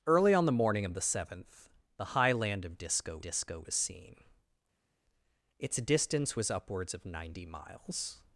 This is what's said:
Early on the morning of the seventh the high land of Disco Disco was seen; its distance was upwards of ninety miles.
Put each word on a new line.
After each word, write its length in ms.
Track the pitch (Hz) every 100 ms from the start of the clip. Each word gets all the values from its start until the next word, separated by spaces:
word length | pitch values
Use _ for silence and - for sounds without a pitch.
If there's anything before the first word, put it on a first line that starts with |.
| -
Early 260 | 170 202
on 140 | 190 165
the 40 |
morning 320 | 120 113 104
of 120 | 98
the 60 | 87
seventh 680 | - 104 - 90 - - - _ _ -
the 180 | 101
high 160 | 135 127
land 340 | 120 110 101
of 140 | 87 85
Disco 420 | 85 - - 80
Disco 420 | 82 - - 82
was 120 | - -
seen; 400 | - 90 90 - _ _ _ _ _ _ _ _ _ _ _ _ _ _
its 160 | 131
distance 640 | - 120 151 - 151 143 -
was 140 | 107
upwards 420 | 95 - 95 92
of 140 | - 98
ninety 400 | 82 82 90 87
miles. 760 | 80 - - - - - - _